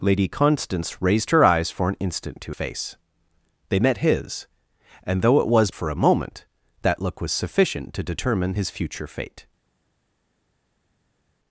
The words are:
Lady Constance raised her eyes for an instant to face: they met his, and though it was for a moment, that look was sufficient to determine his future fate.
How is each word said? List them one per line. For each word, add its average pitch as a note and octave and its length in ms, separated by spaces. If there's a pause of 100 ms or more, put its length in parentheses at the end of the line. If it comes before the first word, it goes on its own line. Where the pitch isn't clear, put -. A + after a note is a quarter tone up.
Lady F#2+ 240
Constance C#3 720
raised G2+ 300
her D#3+ 160
eyes E2+ 240
for - 180
an G2 120
instant - 420
to - 120
face: - 480 (720)
they - 80
met A#2+ 200
his, - 500 (560)
and F#2 180
though B2 180
it - 60
was A2 280
for D#2+ 160
a A#2 260
moment, - 300 (380)
that F2+ 180
look F#2 180
was - 140
sufficient - 580
to F2 240
determine F#2+ 380
his G2 180
future - 380
fate. - 400 (2000)